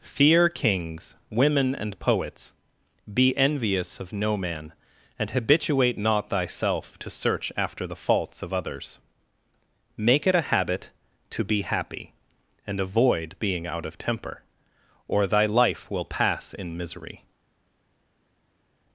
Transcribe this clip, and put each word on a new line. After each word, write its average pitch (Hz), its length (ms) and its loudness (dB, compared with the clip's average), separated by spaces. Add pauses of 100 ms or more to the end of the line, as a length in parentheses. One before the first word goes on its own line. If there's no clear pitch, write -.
"Fear 165 480 4
kings, 87 640 -2 (140)
women, 135 460 2
and 104 240 -8
poets. 92 560 -2 (580)
"Be 127 240 4
envious 120 640 0
of 90 120 -8
no 107 240 0
man, 82 380 -4 (460)
and 107 100 0
habituate 131 680 2
not 104 360 0
thyself 92 680 -2
to - 140 -8
search - 440 -2
after 98 300 -4
the 85 100 -8
faults - 460 0
of 87 100 -6
others. 80 460 -6 (960)
"Make 120 300 2
it 185 80 4
a 175 160 0
habit 92 400 0 (400)
to - 140 -2
be 104 180 0
happy, - 540 -6 (500)
and 101 140 -4
avoid 95 600 2
being 90 260 -2
out 80 180 -4
of 80 140 -8
temper, - 440 -4 (640)
or 101 220 2
thy 104 160 4
life 107 460 2
will 90 160 -2
pass - 480 -2
in 85 240 -6
misery. 85 480 -10 (1700)